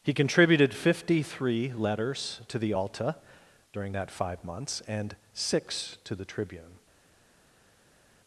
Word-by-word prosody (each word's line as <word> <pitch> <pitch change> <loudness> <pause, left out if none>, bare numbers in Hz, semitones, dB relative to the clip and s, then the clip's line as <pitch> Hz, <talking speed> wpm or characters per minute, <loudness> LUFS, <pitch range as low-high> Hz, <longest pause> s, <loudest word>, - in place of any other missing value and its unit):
He 145 - +1
contributed 150 0 +7
fifty 170 -1 +3
three 125 -2 -2
letters 110 +4 -2
to 125 - -4
the 110 -2 0
Alta 95 0 -2 0.6
during 100 -1 -6
that 95 -2 -5
five 90 -2 -5
months 110 +12 -6
and 105 -1 -6 0.2
six 110 - -2
to - - -7
the 95 - -10
Tribune. 90 -4 -9
110 Hz, 125 wpm, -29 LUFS, 95-135 Hz, 0.6 s, contributed